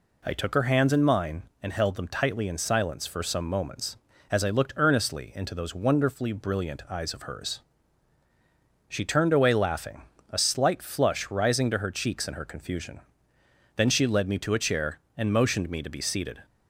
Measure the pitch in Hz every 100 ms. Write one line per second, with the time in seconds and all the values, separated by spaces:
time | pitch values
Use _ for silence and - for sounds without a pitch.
0 | _ _ - - - 143 123 131 135 147
1 | 147 110 80 80 - _ 101 104 104 92
2 | 90 - 139 110 101 85 - 113 92 65
3 | - 85 85 87 85 95 73 - - -
4 | _ _ _ 104 101 113 135 - 156 131
5 | - 76 60 - 92 87 85 87 113 147
6 | 139 - 120 104 98 98 85 71 - 90
7 | 82 - - 58 - - _ _ _ _
8 | _ _ _ _ _ _ _ _ _ -
9 | 101 151 165 151 127 113 92 82 - 53
10 | - _ _ - - - 143 175 - -
11 | 123 85 - 98 113 123 127 110 98 -
12 | 123 - - 76 78 82 - 87 - -
13 | _ _ _ _ _ _ _ - 113 -
14 | 131 104 95 98 - 110 - 82 76 -
15 | _ - 107 107 123 107 82 85 76 73
16 | - 101 78 58 - _